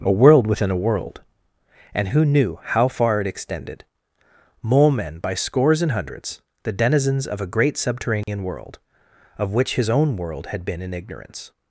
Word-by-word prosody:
A 100 - +2
world 130 +4 +8
within 105 -2 0
a 90 -1 -1
world, 105 -2 -3 0.7
and 105 -1 -1
who 155 +10 +3
knew 135 - +2
how 120 +2 +2
far 115 -4 +1
it 100 - -3
extended? 95 - -9 0.8
Mole 135 +6 +5
men, 80 - -4
by 95 +2 -4
scores 150 - +2
and 165 - +1
hundreds, 105 -6 -7 0.2
the - - -3
denizens 135 +5 +1
of 105 - -6
a 100 - -4
great 115 +10 0
subterranean 110 -5 -3
world, 95 -1 -9 0.6
of 105 -1 -3
which 125 +3 +1
his 115 -3 0
own 145 +1 +2
world 85 -4 -8
had 90 - -7
been 85 0 -6
in 90 -1 -8
ignorance. 90 - -12
110 Hz, 175 wpm, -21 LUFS, 95-135 Hz, 0.8 s, world